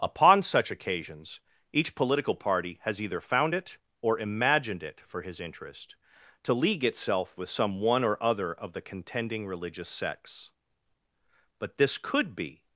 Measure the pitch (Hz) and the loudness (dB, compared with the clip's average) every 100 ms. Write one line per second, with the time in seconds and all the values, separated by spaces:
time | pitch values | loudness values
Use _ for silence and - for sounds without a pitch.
0 | - - 160 196 185 135 - 98 - 90 | -6 6 8 8 6 2 2 -4 -4 -4
1 | 78 76 78 - _ _ _ 147 156 - | -6 -14 -16 -18 _ _ _ -2 -2 0
2 | 127 143 107 95 104 92 87 85 113 101 | 2 2 2 0 2 2 0 -6 -4 -4
3 | 104 90 - 127 156 175 - - _ _ | -4 -4 0 2 2 0 -6 -20 _ _
4 | 113 113 107 107 127 147 117 90 78 - | 0 0 -2 0 4 4 0 -6 -8 -12
5 | - 90 87 85 85 - 73 - - - | -12 -10 -10 -10 -12 -10 -16 -16 -20 -20
6 | _ - - _ - 123 175 190 123 - | _ -20 -20 _ -2 2 2 2 0 0
7 | - 95 90 - 92 - 104 95 110 123 | 0 0 -2 -8 -8 0 0 2 2 4
8 | 120 104 117 104 90 85 101 87 - 95 | 2 2 0 0 -2 -6 -10 -10 -10 -12
9 | - 120 117 110 101 90 87 82 85 - | -6 -6 -4 -6 -6 -6 -8 -8 -10 -6
10 | 87 - - - - _ _ _ _ _ | -6 -6 -14 -16 -18 _ _ _ _ _
11 | _ _ _ _ _ _ 104 - 139 - | _ _ _ _ _ _ -10 2 2 2
12 | - 285 196 98 78 - _ | 0 0 0 -6 -10 -10 _